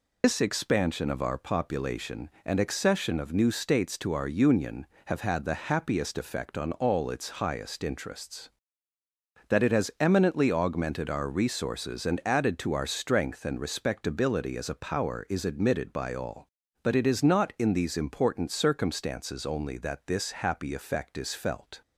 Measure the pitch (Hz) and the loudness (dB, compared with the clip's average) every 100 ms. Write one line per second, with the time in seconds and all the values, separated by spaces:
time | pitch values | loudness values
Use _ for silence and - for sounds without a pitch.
0 | _ _ 247 - 113 - - 110 90 - | _ _ 2 4 0 0 2 2 2 0
1 | 73 67 64 67 - 92 - 71 67 60 | -2 0 -2 -4 -2 -2 0 -4 -2 -4
2 | - 55 - _ - 98 101 - 190 196 | -6 -10 -12 _ -2 0 0 2 2 2
3 | - 82 71 87 117 - - 139 90 - | 0 -2 0 2 2 2 0 0 0 -4
4 | 95 73 69 82 143 113 62 58 67 _ | -2 -2 -2 4 6 6 2 -8 -14 _
5 | - 82 101 85 71 80 - 156 - 90 | -6 -2 0 0 -2 -4 -2 -2 0 -2
6 | 71 - - - - - 78 - 123 92 | -2 -6 -6 -8 -6 -6 -4 -2 0 0
7 | 65 62 - - 95 64 50 - 80 67 | -2 -6 -8 -4 -4 -4 -8 -6 -6 -6
8 | - - - - - _ _ _ _ _ | -10 -12 -14 -16 -16 _ _ _ _ _
9 | _ _ _ _ _ 107 120 110 101 _ | _ _ _ _ _ 4 6 4 2 _
10 | 160 196 185 151 135 82 90 82 80 73 | 6 8 6 6 4 4 2 0 -2 -2
11 | 73 73 71 76 120 - 69 58 - 60 | -4 -2 -2 0 0 0 -4 -4 -8 -4
12 | 87 85 107 135 135 85 - 71 69 - | -2 -2 0 2 2 -2 -2 -2 -2 -6
13 | - 120 69 65 78 64 71 - 120 104 | 0 0 0 -4 -6 -4 -6 -4 -4 -2
14 | - 78 131 98 65 62 - 73 - 151 | -4 0 0 0 -2 -6 -6 -8 -4 -2
15 | 87 60 - 95 87 71 110 98 - - | -2 -4 -4 -2 -2 0 2 2 -2 -6
16 | 64 64 60 - - _ _ _ 117 127 | -4 -4 -8 -10 -18 _ _ _ 2 4
17 | 127 120 147 185 202 - 110 90 85 85 | 4 4 4 4 0 0 2 4 2 0
18 | 73 - 123 - 85 - 151 147 113 - | -4 2 0 2 -4 2 2 2 -2 -2
19 | 76 65 - 67 69 76 71 62 76 69 | -6 -6 -8 -6 -4 -2 -4 -4 -6 -6
20 | - 92 - - 90 82 71 69 - 78 | -2 -2 -2 -2 -2 -2 -6 -8 -4 -4
21 | - - 64 - 90 65 _ - _ | -4 -8 -8 -4 -4 -6 _ -20 _